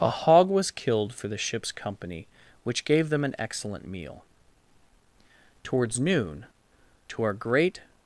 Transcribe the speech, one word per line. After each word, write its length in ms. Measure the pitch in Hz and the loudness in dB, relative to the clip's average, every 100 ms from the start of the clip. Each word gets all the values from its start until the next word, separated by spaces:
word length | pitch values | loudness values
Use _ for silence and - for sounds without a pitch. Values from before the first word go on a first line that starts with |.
A 80 | 117 | 0
hog 400 | - - 165 185 | 2 8 8 8
was 220 | 196 190 | 2 -2
killed 420 | - - 110 104 | -4 0 0 0
for 140 | - 104 | -4 -8
the 100 | 104 | -6
ship's 340 | - 117 - | -4 -6 -8
company 560 | - 110 98 90 85 - _ - _ | -8 -10 -8 -10 -12 -14 _ -20 _
which 220 | 117 - | -6 -6
gave 240 | - 151 160 | 2 2 2
them 140 | 151 | -2
an 120 | 139 - | -2 -4
excellent 500 | 113 - 107 90 - | -8 -8 -8 -10 -10
meal. 360 | 95 71 62 - _ _ _ _ _ _ _ _ _ _ _ _ _ | -10 -12 -16 -20 _ _ _ _ _ _ _ _ _ _ _ _ _
Towards 360 | - 131 117 120 | -4 0 0 0
noon, 460 | 151 180 90 76 117 _ _ _ _ _ - | 0 0 -2 -8 -16 _ _ _ _ _ -14
to 140 | - | -4
our 100 | 110 | -2
great 480 | 101 117 131 175 - - _ | -2 0 2 2 -2 -20 _